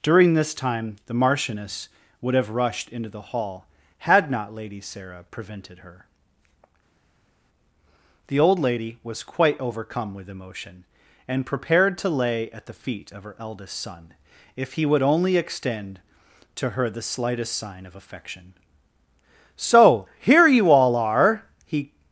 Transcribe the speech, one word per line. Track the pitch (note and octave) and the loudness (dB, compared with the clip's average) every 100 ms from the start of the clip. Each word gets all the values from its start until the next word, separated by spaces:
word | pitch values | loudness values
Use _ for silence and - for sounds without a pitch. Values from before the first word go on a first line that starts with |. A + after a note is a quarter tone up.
During | D3+ F3 F3+ | 6 6 6
this | D#3+ D3+ | 4 0
time | - C3 A#2 A2+ G2+ | -4 -4 -4 -6 -12
the | - | -6
Marchioness | A#2 B2+ C#3 - G#2 G#2 - - _ _ _ | 0 2 0 -4 -8 -10 -14 -14 _ _ _
would | A#2+ | -2
have | B2+ G#2+ | -2 0
rushed | A2+ B2 - - | -2 -2 -4 -12
into | A#2+ A2 | -10 -10
the | G#2 | -12
hall | - A#2+ G#2 F#2 _ _ _ _ | -8 -6 -6 -10 _ _ _ _
had | E3 G3 D#3+ | 4 4 4
not | A#2+ G#2 | -6 -6
Lady | A2 G#2+ G2+ | -10 -12 -12
Sarah | - G#2+ F#2 F2+ F2 | -14 -14 -14 -16 -14
prevented | - G#2+ G#2 - F2+ | -14 -12 -14 -16 -20
her. | F#2 F#2 _ _ _ _ _ _ _ _ _ _ _ _ _ _ _ _ _ _ _ _ _ _ _ | -20 -20 _ _ _ _ _ _ _ _ _ _ _ _ _ _ _ _ _ _ _ _ _ _ _
The | C#3+ | 2
old | E3 F#3+ | 4 4
lady | C3+ A#2+ A2+ A#2 | 0 -2 -6 -12
was | A#2 A2 | -12 -12
quite | - - D#3+ D3 | -12 2 2 2
overcome | B2+ A2 A2 B2 G#2+ | -6 -8 -8 -6 -6
with | G2 F#2 | -10 -14
emotion, | F#2+ F#2 F#2+ - F#2 F2+ _ _ _ - | -14 -14 -16 -16 -20 _ _ _ _ -6
and | C3 C3 | -6 -4
prepared | C3+ - E3 G3 F#3 | -6 2 4 4 0
to | G3 | -4
lay | D3 B2 A#2 A2+ | 0 0 -2 -6
at | G#2+ - | -10 -18
the | |
feet | A2 - G#2 - | -12 -8 -8 -10
of | G2+ | -16
her | G2+ F#2+ | -16 -14
eldest | A2 G2+ F#2+ - | -14 -12 -14 -14
son, | A2 F2 E2 _ _ _ _ - | -14 -16 -20 _ _ _ _ -12
if | C3 | -8
he | - | -4
would | D3+ D3 | 0 2
only | C3+ D#3+ F#3 F3+ | 2 2 2 0
extend | E3 - C3 A2 G2 F#2+ _ _ _ _ _ - | -2 -6 -6 -6 -10 -16 _ _ _ _ _ -6
to | B2+ | -6
her | A2 A#2+ | -2 -4
the | G#2+ | -4
slightest | - - A#2+ A#2+ A2+ - | -10 -6 -4 -4 -6 -8
sign | G#2+ F#2 F#2 | -10 -14 -16
of | F#2+ | -18
affection. | - F2+ - F#2+ F2+ _ _ _ _ _ _ _ _ _ _ - | -18 -16 -14 -16 -18 _ _ _ _ _ _ _ _ _ _ -10
"So, | - A#3 G#3 A2+ F#2+ _ | 4 8 8 6 -4 _
here | - D#4 E4 | 4 6 8
you | B3+ F#3 | 6 6
all | C#3 B2+ A#2+ | 6 6 2
are," | A2 A2+ F3+ G#3+ _ _ _ | 0 4 2 2 _ _ _
he | D3+ C#3 _ _ | -6 -6 _ _